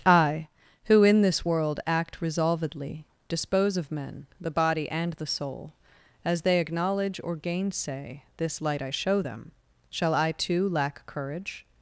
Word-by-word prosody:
I, 160 -3 +6 0.4
who 215 -1 +8
in 205 +1 +8
this 190 -5 +3
world 160 -3 0
act 165 +1 -1
resolvedly, 160 -2 -2 0.2
Dispose 190 +3 +1
of 160 -4 -5
men, 145 -1 -8 0.2
the 165 - -3
body 160 -1 +1
and 165 +1 -2
the 155 0 -8
soul, 145 +1 -5 0.5
As 170 -2 -1
they 180 -1 +5
acknowledge 185 +4 -1
or 170 0 -4
gainsay 155 -6 -4
this 165 -1 -3
light 150 -2 -1
I 135 0 -6
show 195 +6 +1
them, 115 - -8 0.4
shall 165 -2 0
I 160 +1 +3
too 180 +4 0
lack 145 -4 -2
courage? 150 +7 -7
165 Hz, 150 wpm, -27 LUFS, 150-180 Hz, 0.5 s, who